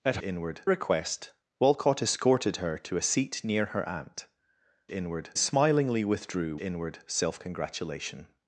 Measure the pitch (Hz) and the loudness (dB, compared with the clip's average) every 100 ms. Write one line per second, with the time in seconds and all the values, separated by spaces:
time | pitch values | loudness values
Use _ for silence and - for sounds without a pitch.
0 | 135 - 95 87 82 80 - 185 - 82 | 0 -2 -4 -4 -4 -2 0 0 2 2
1 | 82 - - _ _ _ 131 147 139 139 | 0 -10 -12 _ _ _ 4 6 2 2
2 | 113 - 127 127 104 87 87 78 - 87 | 0 2 4 4 2 0 -4 -4 -2 -2
3 | - - 135 - 113 107 104 104 - 87 | 0 0 -2 -4 -2 0 0 -2 -4 -6
4 | 69 - - _ _ _ _ _ - 95 | -8 -14 -16 _ _ _ _ _ -10 -6
5 | 87 82 78 - - 139 151 147 135 113 | -4 -6 -6 -4 0 4 6 4 4 2
6 | 104 101 - 92 80 76 92 87 82 - | 2 0 0 -2 -2 -4 -4 -4 -6 -8
7 | - - 82 - 90 82 76 - 82 73 | -8 -2 -2 -2 -10 -6 -6 -6 -8 -6
8 | - 73 82 _ | -10 -12 -18 _